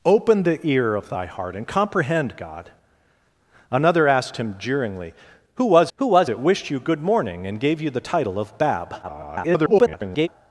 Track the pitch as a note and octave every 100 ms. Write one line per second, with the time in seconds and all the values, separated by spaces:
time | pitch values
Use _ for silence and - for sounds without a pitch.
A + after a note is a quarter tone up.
0 | E3 G#3+ A3 G#3+ E3+ D#3+ D3+ C3 A#2 G#2
1 | - F#2+ F2 - F2+ F#2 A#2 G3 G#3 G3
2 | C3+ E3 B2+ - E2+ D#2+ - _ _ _
3 | _ _ _ _ _ _ _ B2+ D#3+ E3+
4 | D3 C3 B2 - A2+ F#2+ A2+ C#3 A#2 F#2+
5 | E2+ - - _ _ - B3+ E3+ E3+ _
6 | C4+ F3+ F#3+ G#2+ C#3+ G3 - C#3 D#3+ D#3+
7 | E3 A3+ A#2+ F2 F#2+ G#2+ C#3 D#3+ D#3 C3
8 | - F3 A2+ F#2 G#2+ - D3+ F#2+ E2+ -
9 | F#2 - - F2+ D#3 F3+ D3+ G3+ A#3+ -
10 | G2 F2+ D#3+ _ _